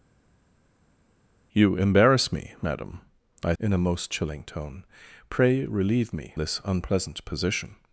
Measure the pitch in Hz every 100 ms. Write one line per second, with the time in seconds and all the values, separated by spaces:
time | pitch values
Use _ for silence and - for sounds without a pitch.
0 | _ _ _ _ _ _ _ _ _ _
1 | _ _ _ _ _ 107 104 90 98 98
2 | 120 131 - 73 - - 85 69 50 90
3 | _ _ _ _ 90 85 110 92 90 87
4 | - - 78 76 - 85 76 90 - -
5 | - - _ - 127 131 123 107 95 120
6 | 113 82 64 - 78 - 101 92 - 95
7 | 80 78 - 76 87 - - - _